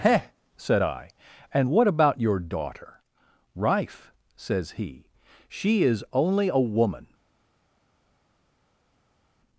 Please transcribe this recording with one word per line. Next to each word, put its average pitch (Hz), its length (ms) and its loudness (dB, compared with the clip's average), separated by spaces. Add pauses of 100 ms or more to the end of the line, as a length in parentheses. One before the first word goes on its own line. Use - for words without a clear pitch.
'Heh!' - 280 2 (280)
said 104 260 0
I, 73 280 -4 (440)
'and 131 180 0
what 220 180 4
about 151 320 2
your 107 180 2
daughter?' 82 640 -10 (540)
'Rife!' 131 560 -2 (240)
says 92 420 -4
he, 73 300 -10 (400)
'she 208 340 0
is 117 300 2
only 190 360 0
a 135 120 0
woman! 110 480 0 (2500)